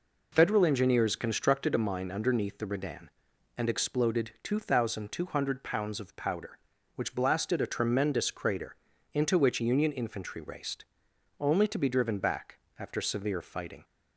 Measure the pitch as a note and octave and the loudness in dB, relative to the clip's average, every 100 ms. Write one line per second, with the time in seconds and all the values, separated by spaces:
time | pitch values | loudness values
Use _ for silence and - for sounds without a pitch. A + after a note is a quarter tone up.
0 | _ _ _ - E3+ G#3+ E3+ B2+ B2+ B2 | _ _ _ 4 6 6 4 4 4 4
1 | A2 - A#2 A2 - C#3 D#3 A2+ G#2+ F#2 | 2 0 -4 0 2 2 2 0 0 -2
2 | F#2 G2 A#2 A#2+ G2+ - G2+ G2 F2+ D#2 | -4 -2 0 0 -2 -6 -6 -6 -6 -10
3 | D#2+ _ _ _ _ - A#2 A2+ - B2+ | -18 _ _ _ _ -4 -2 -2 -2 0
4 | A#2+ A2+ A2+ - - G#3+ - C3 A#2 - | 2 0 -4 -10 -4 -4 2 2 2 -4
5 | G#2 - F3+ D3 C#3 C3 - A#2 G#2+ G#2+ | -8 -6 -2 0 0 -2 -4 -4 -2 -6
6 | G2 - G2+ F2 D#2 - _ _ _ - | -10 -4 -4 -4 -8 -18 _ _ _ -8
7 | A#2+ - C3 D#3+ - E3 B2+ - A#2 B2 | -6 0 0 0 0 -2 -2 0 2 2
8 | D3+ B2+ - - A#2 F#2+ D2 - _ _ | 2 0 -2 -2 -2 -2 -6 -14 _ _
9 | _ D3 D3+ F3+ C3+ - A#2 C3+ D#3 C#3 | _ -2 2 4 2 2 2 2 2 -2
10 | A2+ G2+ - - D#2 - - - - _ | -6 -6 -8 -10 -10 -10 -10 -12 -16 _
11 | _ _ _ _ D3 F3 G#3 F#3+ C#3 B2+ | _ _ _ _ 2 4 2 2 0 2
12 | A#2 G2+ F#2+ D2 - - _ - G#2 G#2 | 0 0 0 -2 -8 -20 _ -16 -6 -4
13 | - G#2 G2+ F#2 - F2 F2 D2+ _ _ | -4 -4 -2 -4 -4 -8 -8 -14 _ _
14 | _ | _